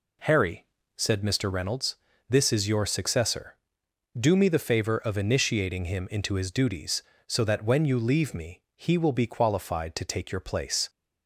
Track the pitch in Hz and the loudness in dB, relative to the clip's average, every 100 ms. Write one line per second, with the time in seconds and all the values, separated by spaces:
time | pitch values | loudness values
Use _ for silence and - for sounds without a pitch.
0 | _ _ - 151 92 85 _ _ _ - | _ _ 2 4 2 -2 _ _ _ -6
1 | - 107 104 - 101 95 92 127 - - | 0 0 0 0 0 -2 -4 -4 -6 -8
2 | _ _ _ 131 - 110 101 107 101 - | _ _ _ 2 4 0 0 0 0 -2
3 | - 127 110 - - _ _ _ _ _ | -2 0 0 -4 -10 _ _ _ _ _
4 | _ 120 127 190 196 156 - 113 107 110 | _ 0 4 6 4 2 2 0 2 -2
5 | 113 101 101 135 - 113 92 92 85 95 | -2 -2 2 2 2 0 -2 -4 -4 -4
6 | 92 104 - 95 92 127 131 85 - - | -4 -4 -2 -2 -2 0 0 -2 -6 -6
7 | _ _ _ - 107 104 107 139 156 127 | _ _ _ -2 0 0 2 2 2 2
8 | 113 151 147 87 78 87 _ _ - 170 | 2 0 0 -6 -10 -14 _ _ 0 2
9 | 160 127 117 - 117 98 - 82 82 - | 2 2 -2 2 2 2 -2 -4 -4 -6
10 | 92 95 - 92 - 95 69 - - _ | -6 -6 -6 -8 -4 -6 -4 -4 -6 _
11 | _ _ | _ _